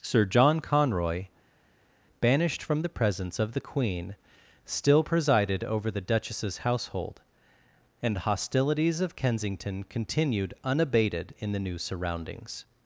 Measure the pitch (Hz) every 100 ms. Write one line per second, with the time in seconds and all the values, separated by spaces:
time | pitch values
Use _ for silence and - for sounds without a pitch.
0 | - 120 101 120 139 160 - 147 143 92
1 | 85 87 95 _ _ _ _ _ _ _
2 | _ _ 120 139 170 - - 151 170 -
3 | 107 98 92 - 110 127 - 143 117 90
4 | 92 98 _ _ _ _ - - - 147
5 | 156 165 143 117 98 95 107 110 107 98
6 | 92 113 - - 104 - 123 120 - 95
7 | 85 - _ _ _ _ _ _ _ _
8 | 120 98 110 101 - 131 135 151 160 165
9 | 180 - 131 113 107 98 101 95 98 117
10 | 110 151 160 107 95 - 131 143 156 120
11 | 107 85 87 - 107 101 95 87 - 90
12 | 87 85 80 87 113 - - _